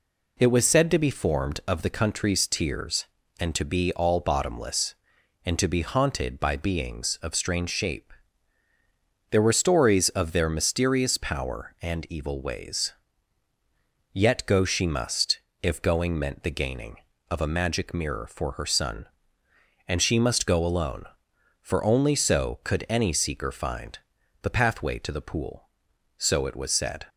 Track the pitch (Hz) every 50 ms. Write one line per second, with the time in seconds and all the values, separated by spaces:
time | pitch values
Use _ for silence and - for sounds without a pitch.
0 | _ _ _ _ _ _ _ - 123 123 120 123 113 - - 160 165 165 180 165
1 | 156 139 - - - 87 76 67 67 71 73 - - - 92 82 - 95 - -
2 | 113 107 - - - 104 95 - - - - - 85 73 64 - - 78 - -
3 | - _ _ _ _ _ _ - 87 82 80 - 80 73 92 90 87 87 - -
4 | 85 87 87 87 - 82 76 69 - - 58 58 57 - - - - - - _
5 | _ _ _ _ _ _ _ _ _ 90 85 - 101 85 82 87 80 - - 131
6 | 135 139 - - 65 64 64 - - 73 73 71 - 101 92 82 65 62 57 57
7 | 60 - - - - 80 - - - - 87 87 87 85 - - 110 90 69 -
8 | _ _ - - _ _ _ _ _ _ _ _ _ _ _ _ _ _ _ _
9 | _ _ _ _ _ _ - 107 107 113 113 - - 185 180 170 139 113 101 95
10 | 87 - - 98 90 80 82 90 80 80 80 80 - - - - 127 131 131 131
11 | 127 123 - - - - - 135 131 64 - - - - _ _ - 87 85 82
12 | 78 - 85 78 71 71 71 69 67 67 60 50 50 - - - - - - _
13 | _ _ _ _ _ _ _ _ _ _ _ _ _ _ _ _ _ _ _ _
14 | _ _ _ 95 101 113 127 - - - 104 95 95 - - - 90 85 76 64
15 | 57 - - - - - - - _ _ _ _ - 87 80 - - 92 85 82
16 | 87 87 85 78 71 69 69 - - 87 69 - 71 65 65 62 57 57 - -
17 | _ _ _ _ _ _ 87 82 - 76 80 87 90 87 80 - 87 - - 87
18 | 80 76 64 53 - - - - 80 69 - - 73 - - - 76 62 55 52
19 | - _ _ _ _ _ _ _ _ _ _ _ _ _ _ _ _ - 92 87
20 | - - 117 117 117 123 120 - - - 90 85 85 87 87 87 80 67 - -
21 | - - _ _ _ _ _ _ _ _ _ _ _ - 95 - - 107 117 131
22 | 143 147 147 135 - - 90 73 64 60 62 - _ - 104 90 - - 110 117
23 | 120 90 78 - - - - - 73 65 - - - 65 60 57 57 57 - -
24 | _ _ _ _ _ _ _ _ - - - 110 123 113 - - - 71 60 58
25 | - - 73 76 - - - 82 67 - - - _ _ _ _ _ _ _ _
26 | _ _ _ _ - - - 73 67 67 - - 67 - - - - 60 - -
27 | - - _